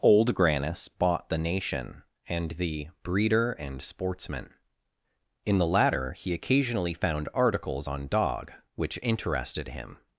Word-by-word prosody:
Old 110 +3 +7
Grannis 80 -1 +2
bought 90 0 0
the 80 - 0
"Nation" 85 +4 -3 0.2
and 85 -2 -2
the 80 -3 -4
"Breeder 110 +6 +3
and 70 - -8
Sportsman." 95 0 -3 0.9
In 100 -2 +3
the 85 - +4
latter 65 -5 +3
he 90 - -4
occasionally 120 -3 +1
found 75 -3 -1
articles 70 +2 +1
on 70 0 -5
dog - - 0 0.2
which - - -2
interested 110 - -1
him. - - -11
85 Hz, 130 wpm, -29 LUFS, 75-95 Hz, 0.9 s, Old